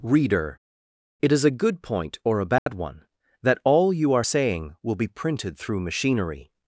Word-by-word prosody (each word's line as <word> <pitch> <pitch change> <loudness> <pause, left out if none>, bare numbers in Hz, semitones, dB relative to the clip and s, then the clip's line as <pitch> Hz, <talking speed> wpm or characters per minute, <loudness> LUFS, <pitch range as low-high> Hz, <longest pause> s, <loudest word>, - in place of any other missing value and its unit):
READER: 115 - +1 0.6
It 145 - +3
is 150 0 +4
a 150 - +7
good 180 - -1
point 80 -5 -5
or 110 -2 +1
a 100 - -1
bad - - 0
one 75 -2 -10 0.4
that 130 0 +4
all 170 +8 +5
you 155 -5 +2
are 120 -2 +3
saying 115 - -1
will 115 -2 -3
be 115 - -1
printed 150 +8 -5
through 105 -5 -5
machinery? 90 - -2
120 Hz, 180 wpm, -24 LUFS, 90-145 Hz, 0.6 s, a